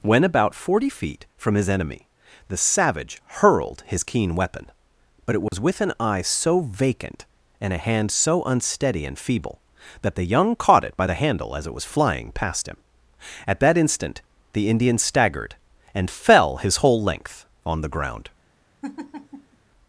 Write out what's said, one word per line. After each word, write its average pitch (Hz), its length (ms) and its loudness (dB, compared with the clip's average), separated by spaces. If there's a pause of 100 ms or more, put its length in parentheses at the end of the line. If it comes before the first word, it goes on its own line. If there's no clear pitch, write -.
When 113 200 6
about 139 320 2
forty 226 340 0
feet - 380 -8 (100)
from 110 160 0
his 101 160 2
enemy, 85 380 -2 (400)
the 92 100 -6
savage 113 680 0
hurled - 640 2
his - 180 -4
keen 95 320 -2
weapon; - 360 -4 (560)
but - 80 0
it 90 80 0
was 98 160 -6
with 156 200 -2
an - 200 -2
eye 104 240 -2
so 175 380 0
vacant, 127 640 -4 (320)
and 101 120 -2
a 90 60 -2
hand 110 320 0
so 165 320 0
unsteady 123 640 -2
and 69 100 -8
feeble, - 460 -4 (400)
that - 140 -4
the 92 100 -2
young 170 300 2
caught - 280 4
it - 140 -10
by 92 80 0
the 90 160 -2
handle 87 340 -2
as 73 140 -6
it 69 60 -8
was - 100 -10
flying 76 480 -2
past - 380 -6
him. - 80 -16 (680)
At 98 140 -2
that 160 180 6
instant 143 440 0 (320)
the 107 160 2
Indian 117 300 4
staggered 76 560 0 (380)
and 92 160 -2
fell 107 460 6
his 95 220 -2
whole 117 260 4
length - 420 -6 (200)
on 80 160 -2
the 76 80 -6
ground. 67 400 -6 (1600)